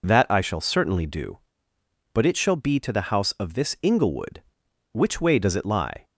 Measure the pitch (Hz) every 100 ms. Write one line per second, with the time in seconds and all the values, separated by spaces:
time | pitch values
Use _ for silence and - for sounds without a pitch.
0 | 92 113 - 101 - 80 - 180 90 92
1 | 78 78 50 - _ _ _ _ _ _
2 | _ 113 143 - - 175 143 143 - 104
3 | 92 104 98 - 90 87 - - 185 233
4 | 110 65 50 - _ _ _ _ _ 110
5 | - - 165 139 95 90 98 104 69 -
6 | _